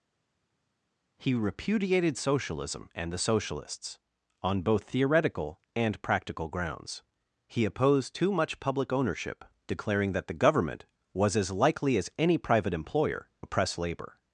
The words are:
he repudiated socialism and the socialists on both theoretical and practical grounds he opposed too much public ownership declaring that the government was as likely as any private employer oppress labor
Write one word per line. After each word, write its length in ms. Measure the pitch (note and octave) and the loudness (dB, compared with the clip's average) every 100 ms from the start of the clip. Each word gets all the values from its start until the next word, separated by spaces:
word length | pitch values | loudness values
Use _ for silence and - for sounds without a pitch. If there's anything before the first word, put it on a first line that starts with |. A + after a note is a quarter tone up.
| _ _ _ _ _ _ _ _ _ _ _ _ | _ _ _ _ _ _ _ _ _ _ _ _
he 160 | C3+ | 0
repudiated 800 | B2 G#2 - - G#3+ F#3+ F#3 E3+ C3 | 2 0 -2 -2 0 2 2 2 0
socialism 720 | C#3 C#3 - D#2 C#2+ A#1+ G#1+ | 0 0 0 -6 -6 -8 -10
and 160 | - E2+ | -6 -4
the 80 | F2 | -2
socialists 800 | - A2 - D2 - - - - _ _ _ _ | 2 0 0 -8 -8 -14 -14 -16 _ _ _ _
on 180 | F#2 G2 | -2 0
both 240 | F2 G#2+ | 2 2
theoretical 760 | - B2+ C3+ D#3 D#3 - D2+ - _ | 0 0 2 4 2 -2 -6 -8 _
and 260 | A#2 A2+ F#2+ | -2 0 -2
practical 460 | - G2+ - E2+ D#2+ | 0 0 0 -8 -6
grounds 540 | F2+ E2+ C2+ G1+ - _ _ _ _ _ | -4 -4 -6 -12 -16 _ _ _ _ _
he 180 | A#2+ | 0
opposed 500 | G#2 - C3+ C#3+ B2 | 0 2 4 4 0
too 160 | - F3+ | -2 0
much 300 | F#3 D#3 - | 0 -2 -2
public 320 | C#3 C3+ C3 | -4 -2 -2
ownership 500 | C3+ B2 D#2+ - - - _ - | 0 0 -2 -6 -10 -16 _ -8
declaring 460 | F#2+ - G2+ G2+ | -6 0 2 2
that 140 | F2+ - | 0 -4
the 80 | |
government 500 | D#2+ C3 D#3 D#2+ A#1 - _ _ | 4 4 4 0 -6 -14 _ _
was 200 | F#2 G#2 | 0 2
as 160 | G#2+ F#2 | 2 0
likely 460 | F#2+ C#3 - C#3+ A2+ | 2 2 2 0 0
as 140 | - - | -2 -2
any 180 | E3 E3+ | 2 2
private 380 | - A2+ G2 | 4 2 4
employer 560 | E2 D2+ D3 C#3+ G#1 - _ | -2 -2 -2 0 -4 -10 _
oppress 360 | - - F#2+ - | -4 0 0 -2
labor 420 | E2+ D#2+ - - _ | -4 -4 -10 -16 _